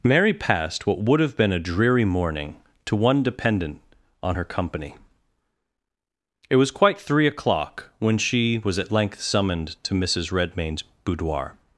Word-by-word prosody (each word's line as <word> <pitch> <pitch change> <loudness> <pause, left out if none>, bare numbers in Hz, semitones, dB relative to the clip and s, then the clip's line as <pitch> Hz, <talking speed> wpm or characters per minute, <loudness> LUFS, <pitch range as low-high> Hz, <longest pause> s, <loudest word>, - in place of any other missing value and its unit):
Mary 170 - +6
passed 90 - -2
what 100 - 0
would 135 +8 +4
have 155 -3 0
been 105 -3 +4
a 90 - 0
dreary 110 +8 +2
morning 85 -6 -2 0.3
to - - -1
one 125 +6 +4
dependent 105 - -1 0.4
on 90 0 -2
her 90 -1 -4
company. 80 -6 -6 1.5
It - - +3
was 135 +1 +5
quite 200 +5 +4
three 150 -4 +3
o'clock 145 - -2
when 110 0 +2
she 115 +1 +1
was 100 -2 -1
at 100 +2 -4
length 105 -2 0
summoned 90 -6 -1
to - - -4
Missus 90 -3 0
Redmain's 85 -4 -3 0.2
boudoir. 80 -2 -4
100 Hz, 155 wpm, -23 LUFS, 85-125 Hz, 1.5 s, Mary